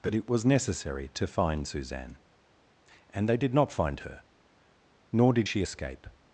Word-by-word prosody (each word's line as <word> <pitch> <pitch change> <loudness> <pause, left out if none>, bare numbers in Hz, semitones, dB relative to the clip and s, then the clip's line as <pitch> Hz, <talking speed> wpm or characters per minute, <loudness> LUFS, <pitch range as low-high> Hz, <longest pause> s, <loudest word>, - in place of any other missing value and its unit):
But - - -2
it 110 - -2
was 120 -1 +1
necessary 100 - +1
to - - -3
find 75 -3 -1
Suzanne. 65 -3 -9 0.9
And 105 +2 -2
they 115 +1 +3
did 135 0 -1
not 145 -3 +4
find 80 -7 -2
her, - - -14 0.9
nor 120 +3 +6
did 115 -4 +2
she - - 0
escape. 65 0 -7
105 Hz, 160 wpm, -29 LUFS, -, 0.9 s, nor